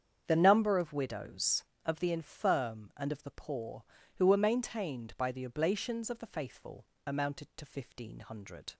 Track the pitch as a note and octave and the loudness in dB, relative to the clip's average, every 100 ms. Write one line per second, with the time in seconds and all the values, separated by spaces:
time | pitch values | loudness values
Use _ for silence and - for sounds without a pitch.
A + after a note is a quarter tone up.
0 | _ _ - D#3+ F#3 G#3+ G#3 F#3+ E3 C#3+ | _ _ 0 6 8 8 4 0 0 -2
1 | C3 G#2 G#2 - - - - _ - D#3 | -4 -4 -10 -6 -4 -4 -6 _ -4 0
2 | F3 E3 D#3 - G3+ D#3+ A#2+ A2 G#2+ - | 0 0 -4 0 2 4 2 -6 -14 -6
3 | C#3+ D3 C#3 - - C3+ A2+ A2+ - - | -4 -4 -8 -12 -6 -6 -6 -10 -16 -20
4 | - - F#3 G3+ G#3 B3 A#3+ A3+ F3+ B2+ | -20 4 6 6 4 2 -2 -4 -4 -4
5 | A2+ - B2+ B2+ B2+ D3 E3 G#3 - A#3 | -8 -4 -4 -2 -6 0 2 2 -2 -4
6 | A3+ A#3+ - E3+ C3+ - - - - _ | -6 -8 -6 -6 -6 -10 -14 -14 -18 _
7 | - C#3+ C#3+ C#3+ - - D#3 - B2+ - | -6 -2 -2 -4 -12 -14 -10 -10 -10 -12
8 | A2 A2+ G#2+ A2+ G2 E2 - | -12 -12 -12 -12 -12 -12 -12